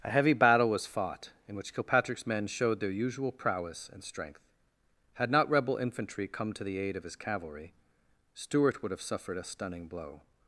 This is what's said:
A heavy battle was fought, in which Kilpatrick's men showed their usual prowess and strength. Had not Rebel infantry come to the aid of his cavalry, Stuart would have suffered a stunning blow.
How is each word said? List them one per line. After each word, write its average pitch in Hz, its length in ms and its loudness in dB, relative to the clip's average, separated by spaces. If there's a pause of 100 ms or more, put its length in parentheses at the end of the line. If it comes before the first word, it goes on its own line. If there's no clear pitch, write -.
A 107 60 -6
heavy 143 240 6
battle 120 360 8
was 104 180 0
fought, 90 420 -4 (180)
in 104 100 -8
which - 180 -10
Kilpatrick's 123 520 0
men 107 220 -2
showed 113 320 0
their 101 120 -2
usual 123 400 -2
prowess 90 600 -4
and - 120 -16
strength. 78 360 -10 (760)
Had 120 140 -2
not 147 200 4
Rebel 135 280 2
infantry 107 500 -4
come 107 260 -4
to - 100 -10
the 98 140 -4
aid 98 180 -2
of 90 80 -6
his 82 140 -12
cavalry, 80 560 -8 (600)
Stuart - 480 2
would 98 100 -4
have 92 100 -6
suffered 95 360 -6
a 90 60 -8
stunning 87 440 -8
blow. 80 340 -10 (260)